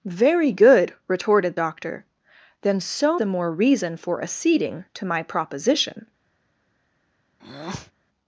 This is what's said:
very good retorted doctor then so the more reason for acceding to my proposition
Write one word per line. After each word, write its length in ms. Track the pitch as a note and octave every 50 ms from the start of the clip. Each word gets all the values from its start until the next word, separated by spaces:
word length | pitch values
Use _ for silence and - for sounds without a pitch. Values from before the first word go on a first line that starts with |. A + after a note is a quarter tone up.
| _
very 460 | G3 E3+ F3 A3+ C#4+ E4+ F4 D#4+ C#4
good 440 | F#3 F#3 G3+ B3+ C4+ G3 F3 F3 - _ _
retorted 500 | - F#3 F3+ - - G#3 G#3 F3 F3 F3 F3
doctor 460 | E3 D#3+ D#3+ - - D#3+ - - _ _ _ _ _ _ _ _ - _ _ _
then 180 | - G3+ G3 F#3+
so 400 | F3 - - - C#4+ D4 E4 F4+
the 80 | A3
more 260 | G3 F#3+ F3 F3 E3+
reason 460 | D#3+ E3 G#3+ C4+ C#4 G#3 F#3 E3+ E3 E3
for 240 | - F3+ E3+ -
acceding 640 | - E3+ - - - E4 E4 D4+ E3 A#2 G#2 - F#3 _ _
to 100 | - G3+
my 180 | F#3 E3+ D#3+
proposition 840 | D#3+ - - F3 D#3+ - D3+ C#3 D#3+ A3+ D4+ D4 - - - - - _ _ _ _ _ _ _ _ _ _ _ _ _ _ _ _ _ _ _ _ _ _ _ _ _ _ _ - A2 C3 C#3 D#3 F3 G3 - - _ _ _ _ _ _ _ _